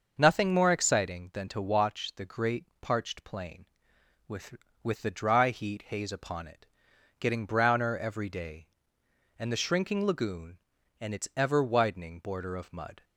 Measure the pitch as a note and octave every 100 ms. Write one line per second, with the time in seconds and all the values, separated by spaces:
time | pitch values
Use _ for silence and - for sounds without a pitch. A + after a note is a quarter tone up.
0 | _ - D3+ - G3 F#3 F3+ F3 - A2+
1 | F#2 F2+ F2+ G#2 F#2+ G#2+ G2 G#2 G#2+ -
2 | - - F#2+ - A2+ A#2+ - _ - A#2
3 | - - - G2+ F2 F#2 F#2 _ _ _
4 | _ _ - G#2 - A#2 _ _ A#2 G#2+
5 | G#2+ F#2+ G#2+ A#2 B2+ A#2 G#2 G#2 - G#2
6 | G#2 G2 - E2+ E2 - _ _ _ _
7 | _ _ A#2+ A#2 G#2 A2 A#2 A#2+ A#2+ A2+
8 | A2 G#2+ G2+ F#2 E2 D#2 - _ _ _
9 | _ _ _ - A#2 A2+ - F3 F#3+ G3+
10 | G3+ F3 A2 F2 E2 F2 _ _ _ _
11 | A2 G2+ - - C3+ D3 B2+ A#2+ A2 F2
12 | E2 E2+ - F#2 F#2 F2+ - F2 D#2+ -
13 | _